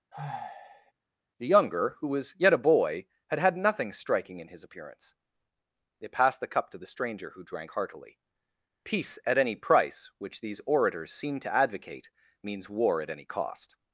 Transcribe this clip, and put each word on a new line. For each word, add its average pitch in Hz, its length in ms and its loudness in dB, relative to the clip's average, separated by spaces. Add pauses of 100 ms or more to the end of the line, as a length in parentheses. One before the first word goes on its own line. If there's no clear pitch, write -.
(1400)
"The 120 100 -6
younger, 131 520 4
who 151 80 -6
was 139 300 -4
yet 180 160 8
a 127 140 4
boy, 90 400 6 (200)
had 151 120 -2
had 175 180 4
nothing 185 340 0
striking 92 480 -2
in 82 80 -12
his 82 160 -16
appearance." - 520 -16 (840)
"They 107 80 -12
passed 127 320 2
the 117 80 -6
cup - 220 0
to - 80 -14
the 87 100 -12
stranger, 104 440 -6
who 92 120 -16
drank 80 300 -10
heartily." 78 500 -6 (640)
"Peace - 420 -4
at 123 120 4
any 123 180 4
price, 92 600 -2
which - 240 -10
these 104 240 -8
orators 101 480 0
seem 143 260 -6
to 90 160 -6
advocate, 104 560 -2 (300)
means 98 260 -8
war 101 320 2
at 78 120 -6
any 71 140 -12
cost." - 500 -8 (180)